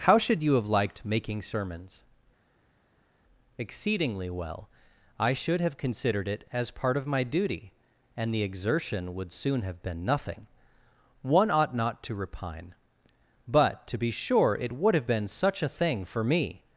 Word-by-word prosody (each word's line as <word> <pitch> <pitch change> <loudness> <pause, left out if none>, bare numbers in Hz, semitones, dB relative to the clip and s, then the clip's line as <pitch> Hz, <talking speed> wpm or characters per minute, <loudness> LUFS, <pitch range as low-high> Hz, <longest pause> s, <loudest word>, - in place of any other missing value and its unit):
"How - - +10
should 225 -5 +3
you 150 -2 +4
have 115 -5 +2
liked 100 -1 +1
making 105 -1 -2
sermons?" 95 -3 -5 1.6
"Exceedingly 130 - -1
well. 85 -3 -8 0.5
I 115 +4 +3
should 165 +7 0
have 170 -5 0
considered 115 -6 -1
it 105 +2 -4
as 120 -1 -1
part 130 +1 -1
of 145 0 -2
my 135 -3 +1
duty, 145 - -2 0.4
and 115 0 -2
the 110 -2 0
exertion 95 - -2
would 95 -2 -7
soon 135 +4 0
have 90 -3 -8
been 90 -1 -7
nothing. 135 -5 -2 0.8
One 175 +11 +5
ought 155 -4 +3
not 115 -1 -2
to 115 - -5
repine; 90 -3 -9 0.7
but, - - +4
to - - -4
be 120 -1 -1
sure, - - +4
it 120 -1 -4
would 190 - +3
have 150 -7 +1
been 110 -4 +1
such 190 - +1
a 150 - +2
thing 145 - -1
for 115 +5 -3
me! 150 +7 +1
115 Hz, 160 wpm, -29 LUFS, 100-145 Hz, 1.6 s, How